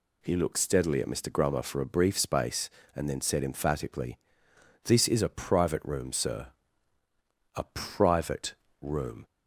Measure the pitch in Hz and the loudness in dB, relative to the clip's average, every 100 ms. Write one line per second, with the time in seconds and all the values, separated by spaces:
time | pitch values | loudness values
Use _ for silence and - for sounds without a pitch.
0 | _ _ - 90 80 - - 92 85 69 | _ _ -2 0 0 0 2 4 4 0
1 | - 71 - - 73 69 - 69 67 87 | -2 -6 -4 0 0 0 -4 -4 -2 2
2 | 92 - - 71 60 - - - - - | 2 2 0 0 0 -4 -8 -14 -14 -6
3 | 71 67 - 76 67 64 82 76 - - | -4 -2 -2 -2 -2 -2 0 0 -4 -6
4 | 62 - _ _ _ _ - _ - 120 | -8 -10 _ _ _ _ -20 _ 4 4
5 | - 113 95 - - 92 87 78 - 69 | 4 2 0 -4 2 4 4 0 -4 -6
6 | 64 - - 58 - _ _ _ _ _ | -4 -4 -4 -6 -10 _ _ _ _ _
7 | _ _ _ _ _ - - - - - | _ _ _ _ _ -10 -10 -10 -12 4
8 | 98 85 78 - - - _ _ 71 73 | 4 4 0 -6 -8 -14 _ _ -6 -4
9 | 62 55 - _ | -4 -10 -18 _